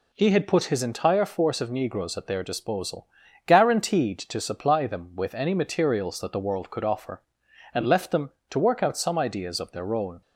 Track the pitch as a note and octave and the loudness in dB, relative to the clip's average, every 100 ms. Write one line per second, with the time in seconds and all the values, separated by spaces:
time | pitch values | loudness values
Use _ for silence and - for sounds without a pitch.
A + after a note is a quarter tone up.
0 | _ - G#3 G3+ - F3+ - C3+ B2 A#2 | _ 2 4 4 4 2 2 -2 -2 0
1 | D#3+ G3 G3 - D#3+ - A#2+ B2+ B2+ G#2 | 2 2 0 0 0 0 -4 -2 -2 -2
2 | F2 - - G2 F#2 F#2 - G2+ F#2 - | -6 -8 -6 -6 -4 -8 -6 -6 -6 -10
3 | _ _ - _ - F3 A#3 A3+ - F#3+ | _ _ -20 _ 6 8 8 2 2 2
4 | A#2 F#2 - A2+ - G#2+ C#3 D#3 C3 F#2+ | 2 -2 -8 -6 -6 -2 2 2 0 -6
5 | F2 F2+ F#2+ A#2 D3 F#3+ D3 - D#3 A2 | -8 -6 -6 -2 -2 -2 -2 0 0 0
6 | F#2 - F2+ G2+ G2 G2 F2 - G#2+ G#2 | -2 -6 -6 -4 -4 -4 -6 -4 -2 -2
7 | - F#2+ _ _ _ - - A#2+ A#2 F#3 | -6 -16 _ _ _ -20 -6 -2 2 0
8 | - E3 C#3+ _ _ C3+ G#3 B3 D#3 - | 2 -4 -4 _ _ 0 0 2 -2 -2
9 | - E3+ B2+ G2+ F2+ F2 E2+ F2 F#2 A2+ | -2 -2 -2 -4 -6 -6 -8 -8 -4 -4
10 | G2 F2+ _ | -4 -8 _